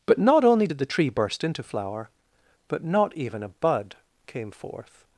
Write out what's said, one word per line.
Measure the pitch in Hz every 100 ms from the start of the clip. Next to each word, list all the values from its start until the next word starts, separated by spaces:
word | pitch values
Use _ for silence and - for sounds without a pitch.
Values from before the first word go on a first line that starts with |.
But | - -
not | 214 311
only | 247 226
did | 202 143
the |
tree | 139 - 143
burst | 117 104 -
into | 160 156
flower, | 120 110 98 107 113 _ _ _ _ _ _
but | -
not | 160 202 208 160
even | 120 107
a | 104
bud | _ 160 127 101 - _ _ -
came | 131 107
forth. | - - - 104 _ _